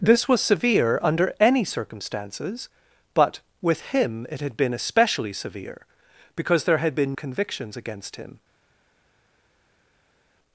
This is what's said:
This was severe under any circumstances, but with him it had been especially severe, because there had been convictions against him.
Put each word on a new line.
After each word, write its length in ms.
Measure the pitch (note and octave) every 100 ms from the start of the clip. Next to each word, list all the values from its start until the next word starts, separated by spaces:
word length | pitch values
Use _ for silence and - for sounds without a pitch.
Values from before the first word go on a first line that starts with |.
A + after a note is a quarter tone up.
This 240 | F#3+ A#3 -
was 140 | B3+
severe 580 | - F#3 A#3+ G#3 A#2 A#2+
under 300 | D#3 D#3+ F3 -
any 240 | A3+ C4+
circumstances, 1040 | G3 - A2 G#2+ - G#2+ G2+ - D3+ A#3+ - _ _ _ _
but 260 | - D3 - _ _
with 200 | E3+ D#3+
him 440 | - C#4 B2+ A2+ A#2+
it 100 | D3
had 160 | D3 A2
been 160 | B2+
especially 580 | A#2+ - - A3+ - G#2+
severe, 540 | G2 G#2 G2 - - - _ _ _ _
because 280 | - D3+ E3+
there 160 | - D#3
had 180 | D#3+ C#3
been 220 | C#3
convictions 640 | C3+ C#3 B2+ G3+ - A2+
against 400 | A#2 A2+ G2+ -
him. 240 | - - - _ _ _ _ _ _ _ _ _ _ _ _ _ _ _ _ _ _ _ _ _